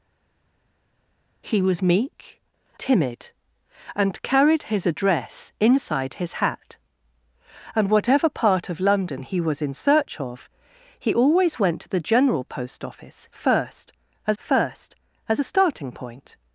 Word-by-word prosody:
He 210 -5 0
was 185 -1 +1
meek 185 - -1 0.4
timid 155 - 0 0.6
and 195 -2 0
carried 285 -1 +3
his 195 -3 -1
address 175 - -1
inside 215 - +2
his 175 -1 -6
hat, - - -3 1.0
and 210 -2 +2
whatever 260 +9 +4
part 190 -8 +1
of 175 - -6
London 190 -8 +1
he 180 +7 -4
was 160 -3 -1
in 145 -2 -3
search 285 - +2
of 125 -3 -8 0.5
he - - -1
always 310 +5 +3
went 180 -5 +1
to - - -8
the 185 - 0
General 225 - +2
Post 125 -1 -7
office - - -13
first - - -1 0.3
as 215 0 0
first - - -1 0.3
as 220 +5 0
a 285 - +1
starting 320 - +1
point. 125 +1 -12
195 Hz, 130 wpm, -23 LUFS, 155-255 Hz, 1.0 s, whatever